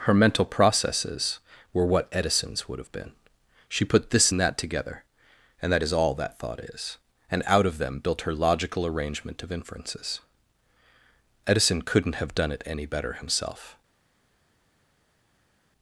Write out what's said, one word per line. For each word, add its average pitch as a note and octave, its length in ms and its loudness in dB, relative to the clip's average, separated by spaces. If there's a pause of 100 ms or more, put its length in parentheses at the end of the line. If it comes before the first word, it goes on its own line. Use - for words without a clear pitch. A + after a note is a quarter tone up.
Her G#2+ 100 6
mental G2+ 300 6
processes - 920 2 (360)
were F2+ 120 4
what F2+ 260 2
Edison's - 560 -2
would C2 120 -8
have - 120 -16
been. - 200 -12 (580)
She - 160 0
put - 240 2
this - 240 6
and F#2 80 0
that F#2 180 2
together, - 460 -6 (580)
and F2+ 120 0
that E2 100 2
is D#2 100 -2
all D#2+ 220 2
that C#2+ 240 -6
thought - 220 -8
is, - 380 -14 (300)
and F#2 180 0
out G2 200 4
of D#2+ 120 -2
them C2+ 200 -4
built E2 220 -2
her E2 120 -4
logical E2 540 0
arrangement D#2+ 560 -6
of F2+ 80 -12
inferences. - 680 -10 (1300)
Edison G#2 320 4
couldn't F2+ 340 2
have E2 180 -6
done D#2 200 0
it - 120 -8
any D2+ 200 -6
better C#2+ 300 -6
himself. - 640 -6 (2000)